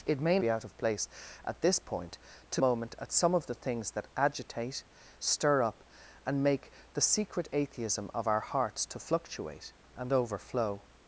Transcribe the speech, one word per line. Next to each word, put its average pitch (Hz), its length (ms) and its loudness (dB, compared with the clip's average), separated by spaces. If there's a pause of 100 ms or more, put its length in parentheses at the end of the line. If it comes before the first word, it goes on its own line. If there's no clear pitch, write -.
It 147 140 2
may 170 200 4
be 117 100 2
out 113 140 0
of 101 140 -12
place 113 300 0 (360)
at - 180 -4
this 185 180 4
point 90 400 -6 (320)
to 160 100 2
moment 117 360 2
at - 140 -8
some 175 220 4
of 165 120 2
the 120 80 -4
things 117 380 -4
that - 240 -6
agitate, 135 680 -2 (340)
stir 143 440 2
up, 110 220 -2 (420)
and 139 160 0
make 139 300 0 (200)
the - 80 -2
secret - 520 0
atheism 117 600 -2
of 113 140 -2
our 107 140 4
hearts 123 460 -2
to - 120 -10
fluctuate 87 760 -6 (220)
and 127 160 -6
overflow. 110 760 0 (240)